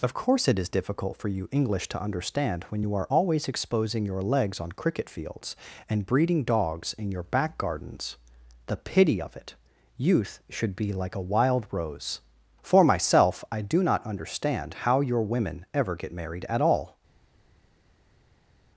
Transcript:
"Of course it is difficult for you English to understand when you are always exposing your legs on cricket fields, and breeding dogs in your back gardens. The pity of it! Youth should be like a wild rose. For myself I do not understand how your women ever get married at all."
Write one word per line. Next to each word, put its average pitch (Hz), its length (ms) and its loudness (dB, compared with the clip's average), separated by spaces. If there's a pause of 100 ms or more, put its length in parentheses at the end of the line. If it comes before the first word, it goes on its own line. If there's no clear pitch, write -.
"Of 123 140 -2
course - 320 2
it 113 100 4
is 90 100 -2
difficult - 500 -4
for - 100 -6
you 95 240 -4
English 120 380 2
to - 120 -6
understand 98 640 -2
when 107 160 -4
you 104 160 0
are 95 140 -2
always 160 400 0
exposing 110 560 -2
your 95 160 -4
legs 104 400 0
on 85 120 -6
cricket - 360 -4
fields, - 480 -12 (320)
and 104 160 0
breeding 156 400 2
dogs 90 540 0
in 101 120 -4
your 90 120 -4
back 139 340 -2
gardens. - 640 -6 (480)
The 208 100 0
pity 165 460 4
of - 160 -10
it! - 160 -16 (420)
Youth 131 440 2 (100)
should 101 260 -4
be 101 160 -2
like 92 240 -4
a 92 120 -4
wild 117 440 2
rose. 78 480 -6 (420)
For 185 220 6
myself 104 680 4
I 110 80 -4
do 156 240 2
not 123 200 2
understand 92 680 -4 (100)
how 123 160 4
your 120 240 0
women 98 500 -2
ever 104 220 0
get 78 160 -8
married 85 380 -6
at 120 120 0
all." 123 360 0 (1800)